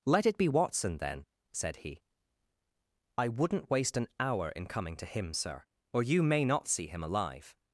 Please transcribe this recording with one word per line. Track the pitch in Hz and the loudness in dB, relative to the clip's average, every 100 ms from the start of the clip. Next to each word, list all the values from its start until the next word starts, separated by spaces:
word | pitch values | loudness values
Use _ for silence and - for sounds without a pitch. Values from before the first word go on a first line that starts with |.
'Let | - 180 | 4 4
it | 220 208 | 4 2
be | 180 | 2
Watson, | 139 170 - 98 78 | 4 2 0 -2 -2
then,' | 71 69 71 _ _ | -4 -6 -12 _ _
said | - 85 76 | -6 -6 -6
he. | 78 69 _ _ _ _ _ _ _ _ _ _ _ - | -10 -12 _ _ _ _ _ _ _ _ _ _ _ -2
I | 120 | 0
wouldn't | 117 165 190 - | 2 2 0 2
waste | 131 127 123 | 0 2 -2
an | 117 - | -4 -2
hour | 131 110 80 | 0 0 -2
in | - 90 | -6 -6
coming | 113 85 82 | -4 -6 -8
to | 87 | -6
him, | 113 87 | -4 -4
sir, | 78 85 67 _ _ _ | -4 -6 -8 _ _ _
or | 123 | -2
you | 120 175 | 2 4
may | 156 151 | 4 4
not | 131 147 - | 2 2 0
see | - 80 | -4 -4
him | 85 | -6
alive." | 80 101 87 67 - - _ | -2 -2 -2 -6 -18 -20 _